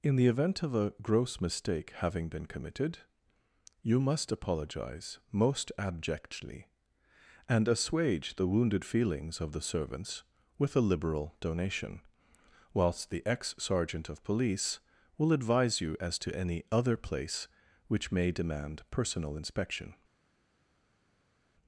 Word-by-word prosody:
In 145 -2 +4
the 125 -1 +7
event 145 - +4
of 155 -6 -1
a 105 -2 +2
gross 115 +2 +3
mistake 85 -2 -2
having 80 0 -2
been 80 - -8
committed - - -4 0.8
you 120 +3 +5
must 140 0 +1
apologize 85 -8 -4
most 120 +5 +3
abjectly 90 -5 -5 0.8
and 110 -1 +4
assuage 120 - +2
the 95 - +2
wounded 105 0 +4
feelings 80 - 0
of 80 -2 -4
the - - -5
servants - - -4 0.3
with 140 +1 +1
a 135 - +7
liberal 80 -7 +1
donation, 85 +3 -3 0.7
whilst 85 -1 +2
the - - -4
ex - - 0
sergeant 85 -3 0
of 75 - -11
police 105 -2 +1 0.4
will 155 +1 +5
advise 120 -6 +4
you 80 -2 -2
as 85 -2 -1
to - - -5
any 85 -3 -2
other 115 +1 +4
place - - -4 0.4
which - - 0
may 90 -1 +3
demand 75 -2 -4
personal 75 -3 -1
inspection. 75 - -5
100 Hz, 125 wpm, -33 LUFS, 85-120 Hz, 0.8 s, the